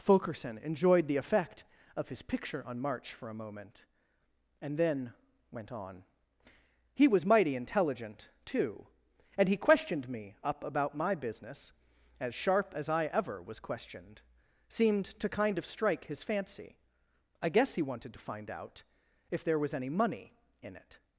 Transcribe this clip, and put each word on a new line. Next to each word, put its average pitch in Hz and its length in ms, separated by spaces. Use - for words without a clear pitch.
Fulkerson 160 560
enjoyed 160 500
the 139 100
effect 175 460
of 151 140
his - 140
picture - 420
on 123 140
March 131 340
for 120 160
a 110 120
moment, 104 440
and 147 160
then 143 380
went 113 200
on: 98 340
"He 285 120
was 196 160
mighty 196 320
intelligent, 123 720
too, 143 440
and 196 100
he 190 200
questioned 160 420
me 107 340
up - 200
about 143 340
my 175 160
business 123 580
as 123 140
sharp 190 400
as 151 160
I 160 160
ever 143 380
was 107 160
questioned; 107 640
seemed 208 380
to - 240
kind 208 300
of 160 80
strike 196 400
his - 160
fancy; - 560
I 170 80
guess 208 240
he 143 160
wanted 120 240
to - 120
find 107 240
out - 340
if 165 140
there 160 140
was 147 160
any 131 160
money 151 420
in 92 160
it. - 200